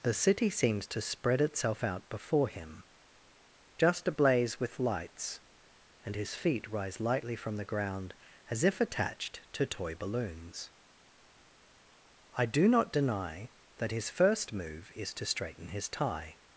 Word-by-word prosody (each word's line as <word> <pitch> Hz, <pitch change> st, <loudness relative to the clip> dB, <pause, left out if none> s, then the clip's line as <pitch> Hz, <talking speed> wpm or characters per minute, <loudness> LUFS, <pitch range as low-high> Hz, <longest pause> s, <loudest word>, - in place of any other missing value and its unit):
The 120 Hz, -2 st, +3 dB
city 200 Hz, -, +5 dB
seems 110 Hz, -, +1 dB
to 110 Hz, -, -3 dB
spread 125 Hz, +4 st, +1 dB
itself 120 Hz, -8 st, +1 dB
out 90 Hz, +2 st, -3 dB
before 135 Hz, +6 st, +2 dB
him 80 Hz, -6 st, -13 dB, 0.9 s
just 175 Hz, +2 st, +5 dB
ablaze 130 Hz, -6 st, +4 dB
with 125 Hz, 0 st, -4 dB
lights 125 Hz, -5 st, -2 dB, 0.7 s
and 105 Hz, -, -6 dB
his 105 Hz, 0 st, -4 dB
feet 135 Hz, -10 st, 0 dB
rise 100 Hz, -2 st, -5 dB
lightly 120 Hz, 0 st, 0 dB
from 110 Hz, 0 st, -5 dB
the 105 Hz, -1 st, -5 dB
ground 95 Hz, -4 st, -4 dB, 0.4 s
as -, -, -1 dB
if -, -, +4 dB
attached -, -, -1 dB
to -, -, +1 dB
toy 80 Hz, -, -4 dB
balloons. 90 Hz, -3 st, -6 dB, 1.6 s
I 125 Hz, -, +3 dB
do 150 Hz, -, +5 dB
not 235 Hz, 0 st, +6 dB
deny 110 Hz, -, -1 dB, 0.3 s
that 115 Hz, -1 st, -2 dB
his 115 Hz, -1 st, -2 dB
first 200 Hz, -, +4 dB
move 80 Hz, -5 st, -8 dB
is -, -, -5 dB
to -, -, -6 dB
straighten -, -, -2 dB
his -, -, -4 dB
tie. -, -, -4 dB
115 Hz, 145 wpm, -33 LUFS, 100-135 Hz, 1.6 s, not